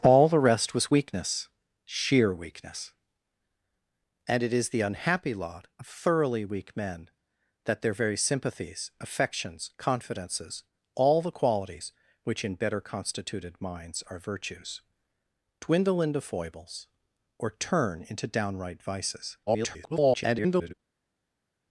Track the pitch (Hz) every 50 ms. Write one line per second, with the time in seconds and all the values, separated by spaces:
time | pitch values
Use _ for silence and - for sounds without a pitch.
0 | - 127 127 135 147 160 170 156 135 123 113 104 - - - 123 - - 147 143
1 | 143 - - 92 80 - - - - _ _ _ _ _ _ _ _ - - -
2 | - - 139 131 113 101 92 85 85 80 _ - - - - - - - _ _
3 | _ _ _ _ _ _ _ _ _ _ _ _ _ _ _ _ _ _ _ _
4 | _ _ _ _ _ - 117 123 120 117 117 123 113 - - 117 104 101 101 -
5 | - 165 175 180 - 147 113 98 87 82 85 87 - _ _ - 135 - - -
6 | - 180 170 160 151 135 120 113 104 95 104 95 - - _ 110 104 95 87 82
7 | 82 _ _ _ _ _ _ _ _ _ _ _ _ 113 107 - - 117 101 107
8 | 117 107 101 98 - - 143 131 - 127 - - 95 82 92 - - - _ _
9 | - - - - 139 - - - - 90 85 80 - - _ - - 143 127 120
10 | - - 117 104 90 85 - - 82 90 - - _ _ _ _ _ _ _ -
11 | 131 139 151 165 165 175 - - - 127 110 101 95 90 82 78 - - _ _
12 | _ _ _ _ _ 120 110 - - 101 92 - 113 107 107 101 - - - 101
13 | 95 - - - 92 - - 98 87 87 87 _ 98 92 87 85 82 85 - -
14 | - - 95 85 - 107 101 95 - - 90 87 - - - - _ _ _ _
15 | _ _ _ _ _ _ _ _ _ _ _ _ - - 156 180 196 196 185 175
16 | 165 151 147 143 - - - 90 85 85 - 82 82 - - - - _ _ _
17 | _ _ _ _ _ _ _ _ - 110 - _ - - 190 170 127 101 85 82
18 | - - 110 - - - - 113 107 101 98 92 92 90 85 - - - 98 98
19 | 95 - - - - - - _ _ - - 107 113 107 - - - - 160 156
20 | 147 135 123 - - 113 120 113 - 180 180 185 120 82 - _ _ _ _ _
21 | _ _ _ _ _ _ _ _ _ _ _ _ _ _